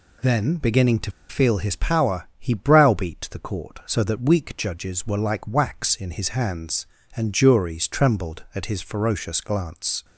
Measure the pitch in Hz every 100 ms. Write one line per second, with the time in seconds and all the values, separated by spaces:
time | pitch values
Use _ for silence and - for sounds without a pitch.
0 | _ - 127 117 110 170 120 120 127 110
1 | - - - - 127 101 101 - - 165
2 | 123 90 - _ - 113 - 156 143 98
3 | 90 - - - - 95 - - - -
4 | 101 107 127 170 - - 104 85 95 87
5 | 101 101 107 107 - 127 131 - - -
6 | 92 - 90 123 113 87 82 - - _
7 | _ - 113 98 135 120 87 82 - -
8 | 139 101 87 80 - 98 - 101 - 104
9 | 113 101 - 85 - 101 85 82 - -
10 | -